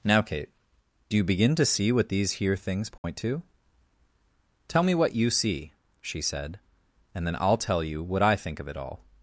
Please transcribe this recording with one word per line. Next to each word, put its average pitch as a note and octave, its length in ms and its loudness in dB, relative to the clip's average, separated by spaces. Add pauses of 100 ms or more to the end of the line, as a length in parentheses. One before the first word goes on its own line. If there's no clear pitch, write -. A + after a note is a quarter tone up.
Now, G#2 200 4
Kate, D2 260 -6 (600)
do - 80 2
you G#3 60 4
begin F3+ 320 4
to D#3 100 2
see G#2 260 0
what B2 180 0
these G2 240 -2
here G2 240 0
things G2 320 -6
point - 300 -12
to?" C3+ 260 -4 (1300)
"Tell E3 120 2
me F3+ 140 4
what E3 180 2
you A#2 160 2
see," D#2 440 -2 (280)
she - 200 -8
said, D2 400 -6 (520)
"and E2+ 140 -4
then E2+ 100 -2
I'll F#2+ 200 2
tell F2 260 0
you D#2 180 -4
what F#2 220 0
I G#2 140 4
think D#2+ 240 -10
of C#2+ 80 -10
it C#2+ 80 -10
all." C2+ 260 -10 (200)